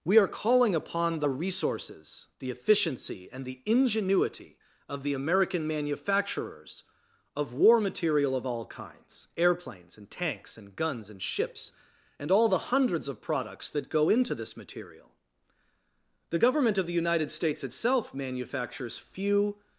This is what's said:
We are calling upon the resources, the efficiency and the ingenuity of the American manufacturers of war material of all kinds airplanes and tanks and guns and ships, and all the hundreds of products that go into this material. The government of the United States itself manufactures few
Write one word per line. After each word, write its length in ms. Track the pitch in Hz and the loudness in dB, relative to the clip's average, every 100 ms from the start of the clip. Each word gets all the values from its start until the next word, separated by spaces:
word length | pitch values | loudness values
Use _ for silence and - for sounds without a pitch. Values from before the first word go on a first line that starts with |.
We 140 | - 214 | 6 6
are 100 | 196 | 6
calling 460 | - 214 254 240 | 0 2 4 4
upon 460 | 170 - 165 170 165 | 2 -2 -2 0 0
the 100 | 147 | 0
resources, 960 | 131 185 - 143 110 - 90 - - - _ | 0 0 0 0 -2 -6 -8 -12 -14 -14 _
the 100 | 131 | -8
efficiency 800 | 120 - 208 170 127 - 101 92 | -4 4 4 4 -2 -4 -4 -10
and 140 | 131 | -8
the 160 | 131 127 - | -8 -8 2
ingenuity 920 | 240 262 208 190 196 123 - 85 _ _ _ - | 4 4 2 2 2 2 -2 -12 _ _ _ -10
of 140 | 143 | -6
the 100 | 139 | -2
American 540 | 135 143 190 185 175 156 | -2 0 2 2 0 -2
manufacturers 1160 | 156 147 143 - 196 196 - 113 78 78 - _ _ _ _ _ | -2 -2 -2 0 0 0 -4 -6 -10 -12 -12 _ _ _ _ _
of 180 | - 139 | -4 -4
war 260 | 123 202 233 | 4 6 6
material 560 | 202 - 165 151 139 | 2 0 2 2 2
of 100 | 131 | 0
all 200 | 127 117 | -2 -4
kinds 600 | - - 98 78 _ - - - | -6 -10 -12 -14 _ -16 -12 2
airplanes 640 | 180 175 135 95 87 - | 2 2 -4 -12 -16 -16
and 100 | 101 | -14
tanks 480 | - 175 101 - - | -6 -4 -4 -8 -10
and 180 | 101 | -10
guns 360 | 95 160 123 104 | -4 -2 -2 -8
and 100 | 98 | -6
ships, 500 | - - 170 - - - _ _ _ _ | -4 -2 -2 -4 -10 -10 _ _ _ _
and 140 | 143 | 2
all 180 | 196 226 | 2 4
the 220 | 180 - | 2 2
hundreds 340 | 269 247 170 131 | 2 2 0 -2
of 140 | 127 | -6
products 480 | - 147 110 95 - | -2 -2 -2 -6 -4
that 200 | 147 127 | -4 -2
go 200 | 156 156 | 2 4
into 240 | 233 254 | 4 2
this 240 | 123 110 - | -2 -4 -6
material. 540 | 101 117 92 80 62 _ _ _ _ _ _ _ _ _ _ _ _ | -10 -12 -12 -18 -20 _ _ _ _ _ _ _ _ _ _ _ _
The 80 | 165 | 2
government 400 | 240 285 247 196 | 4 4 2 2
of 80 | 170 | 0
the 80 | |
United 360 | 170 170 170 147 | -2 0 0 0
States 320 | - 160 147 | 0 0 -2
itself 520 | 131 - 233 262 - | -2 0 2 0 -2
manufactures 840 | 135 135 127 127 135 120 - 120 - | -8 -6 -6 -6 -6 -6 -6 -6 -6
few 600 | - - 202 202 208 202 _ | -8 -4 0 2 0 -4 _